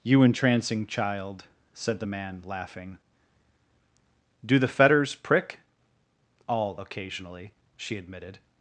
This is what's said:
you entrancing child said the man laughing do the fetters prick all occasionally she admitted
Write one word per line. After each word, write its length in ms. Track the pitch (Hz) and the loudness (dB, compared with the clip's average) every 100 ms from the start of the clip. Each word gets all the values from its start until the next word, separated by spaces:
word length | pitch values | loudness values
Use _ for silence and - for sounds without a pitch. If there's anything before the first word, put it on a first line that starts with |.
you 200 | 120 135 | 6 8
entrancing 600 | 127 117 131 120 - 110 104 | 8 6 2 2 0 -6 -4
child 580 | - 101 101 98 95 - _ _ | -4 -4 -4 -10 -14 -20 _ _
said 260 | - - 107 | -8 -6 -4
the 80 | 104 | -6
man 360 | 98 98 92 90 | -8 -8 -12 -10
laughing 520 | 95 92 95 92 - _ _ _ _ _ _ _ _ _ _ _ _ _ _ 113 | -10 -10 -14 -16 -18 _ _ _ _ _ _ _ _ _ _ _ _ _ _ 2
do 120 | 135 | 2
the 100 | 127 | 2
fetters 480 | - 139 147 139 - | 4 6 6 2 -8
prick 440 | - 160 - - _ _ _ _ _ _ _ _ - | 0 0 0 -20 _ _ _ _ _ _ _ _ -6
all 300 | 113 104 95 | -2 -2 -6
occasionally 760 | 95 - 95 - 90 90 95 _ _ _ | -12 -12 -10 -12 -14 -16 -18 _ _ _
she 200 | - 104 | -10 -10
admitted 420 | 87 92 87 101 _ _ | -10 -14 -16 -18 _ _